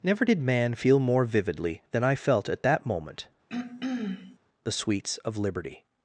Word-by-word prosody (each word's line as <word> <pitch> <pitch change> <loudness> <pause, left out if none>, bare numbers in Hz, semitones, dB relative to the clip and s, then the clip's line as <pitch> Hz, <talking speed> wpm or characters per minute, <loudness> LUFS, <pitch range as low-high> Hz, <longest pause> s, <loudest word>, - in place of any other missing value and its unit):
Never 200 +7 +3
did 230 - +4
man 120 -2 +2
feel 130 +3 +5
more 130 -1 +3
vividly, 90 -7 -2
than 120 0 0
I 135 +2 +4
felt - - +1
at - - -4
that - - +3
moment, - - -6 1.4
the 110 - -4
sweets 105 -1 -1
of 110 -1 -6
liberty. 100 -3 -5
120 Hz, 160 wpm, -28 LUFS, 105-135 Hz, 1.4 s, feel